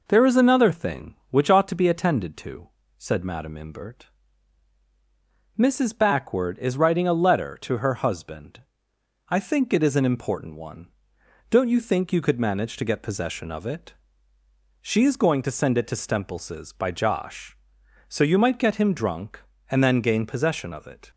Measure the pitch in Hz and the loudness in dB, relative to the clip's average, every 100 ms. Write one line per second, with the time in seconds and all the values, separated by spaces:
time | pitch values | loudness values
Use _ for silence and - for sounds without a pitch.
0 | - 208 262 247 247 254 226 - - 76 | 4 4 6 6 4 6 4 2 -6 -8
1 | - - _ 131 147 196 190 170 180 170 | -14 -20 _ 0 6 4 4 0 0 2
2 | 180 139 87 - - 64 85 _ _ _ | 0 0 -4 -10 -14 -14 -16 _ _ _
3 | - 104 92 82 78 78 78 73 98 123 | -4 -2 -2 -6 -8 -10 -12 -12 -14 -16
4 | - _ _ _ _ _ _ _ _ _ | -20 _ _ _ _ _ _ _ _ _
5 | _ _ _ _ _ - 254 - 247 - | _ _ _ _ _ 0 0 0 -4 0
6 | 208 139 - 95 90 90 127 131 160 170 | 2 2 -2 -4 -4 -4 -4 0 2 2
7 | 180 170 180 135 73 69 - 120 135 127 | 0 2 2 2 0 -10 -6 -2 -2 0
8 | 127 87 - 78 76 - _ _ _ _ | -2 -2 -10 -16 -16 -20 _ _ _ _
9 | _ _ _ 180 - 294 254 175 151 135 | _ _ _ -4 -2 -2 0 2 2 2
10 | 131 123 - 90 82 78 78 78 85 _ | 0 -2 -4 -6 -6 -14 -14 -16 -20 _
11 | _ _ _ _ _ 233 247 240 - 185 | _ _ _ _ _ 2 4 0 2 0
12 | 185 175 143 123 113 98 117 - 110 104 | 2 0 0 0 0 -2 -4 -4 -4 -4
13 | - 98 82 - 82 78 101 160 - _ | -4 -6 -6 -6 -8 -8 -8 -10 -12 _
14 | _ _ _ _ _ _ _ _ - - | _ _ _ _ _ _ _ _ -2 2
15 | 269 254 180 139 131 - 143 120 117 - | 2 4 2 2 -2 0 0 0 -2 -8
16 | - 110 95 85 - 80 78 - 92 87 | -4 -4 -4 -10 -10 -12 -14 -6 -6 0
17 | 107 85 - - - _ _ _ _ _ | -2 -2 -8 -16 -20 _ _ _ _ _
18 | _ - 147 190 240 247 226 208 208 175 | _ 0 2 4 4 2 -2 2 0 2
19 | 107 82 104 - _ _ _ 135 131 127 | -2 -2 -10 -16 _ _ _ 2 4 4
20 | 113 110 113 123 160 151 87 78 - 62 | 2 0 -2 -2 -2 -2 -10 -12 -16 -20
21 | - | -20